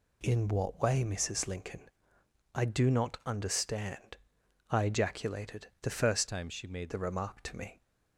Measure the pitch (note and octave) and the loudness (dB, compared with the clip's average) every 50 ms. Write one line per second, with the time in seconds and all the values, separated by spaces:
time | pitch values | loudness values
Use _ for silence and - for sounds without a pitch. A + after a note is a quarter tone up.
0 | _ _ _ _ - B2 A#2+ A#2 A2 G#2 G#2+ G2 F#2+ - - - A2 A#2 C3 C3+ | _ _ _ _ 0 2 2 4 4 2 2 2 2 0 0 2 2 4 4 2
1 | B2 A2 G2 - - - G#2 - - - F#2 F#2 - - - - - - _ _ | 2 0 0 -2 -2 -2 -2 -4 -4 -4 -6 -6 -8 -10 -14 -14 -16 -20 _ _
2 | _ _ _ _ _ _ _ _ _ _ - - B2 A#2 G#2+ - B2 C3 C3 A#2+ | _ _ _ _ _ _ _ _ _ _ -2 0 0 2 4 4 4 6 6 4
3 | A#2 A#2 - - _ C3+ A2+ G#2 G2+ F#2+ - - - - A2+ G#2 G#2 G2 F2 - | 2 0 -4 -10 _ -6 -4 -2 -2 -2 -2 -2 -2 -2 -4 -4 -4 -6 -8 -10
4 | - - - - _ _ _ _ _ _ _ _ _ _ - A2+ G#2 G#2 G#2+ A2+ | -14 -18 -20 -20 _ _ _ _ _ _ _ _ _ _ 2 4 4 4 4 4
5 | G#2+ G2 - - - G#2+ G2+ G2+ G#2 - - G#2 - - _ _ - C#3 - - | 2 2 2 -4 -4 -4 -4 -4 -8 -8 -10 -12 -14 -14 _ _ -4 -4 0 2
6 | B2+ A2+ G2+ - - - G#2+ F2+ F2 E2+ - - - F2+ F2+ F2+ F2 E2+ - F#2+ | 2 4 4 2 0 -2 -2 -4 -4 -6 -8 -10 -10 -8 -6 -6 -4 -4 -4 -2
7 | F#2 F2+ F2+ F#2 G2 G2+ - - _ - - - - - - _ _ _ _ _ | -2 -2 0 -2 -4 -4 -8 -10 _ -10 -8 -8 -10 -10 -12 _ _ _ _ _
8 | _ _ _ | _ _ _